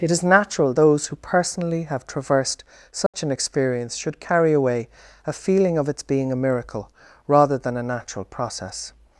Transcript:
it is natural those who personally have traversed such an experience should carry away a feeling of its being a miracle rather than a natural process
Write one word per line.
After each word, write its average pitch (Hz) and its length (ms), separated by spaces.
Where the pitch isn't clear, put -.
it 165 80
is 170 140
natural 180 540
those 151 300
who 151 100
personally 170 680
have 151 240
traversed 135 560
such - 280
an 147 120
experience 127 640
should - 240
carry 165 340
away 123 360
a 151 80
feeling 190 460
of 143 100
its 143 140
being 135 280
a 127 100
miracle 123 500
rather 143 300
than 123 200
a 120 60
natural 117 420
process - 680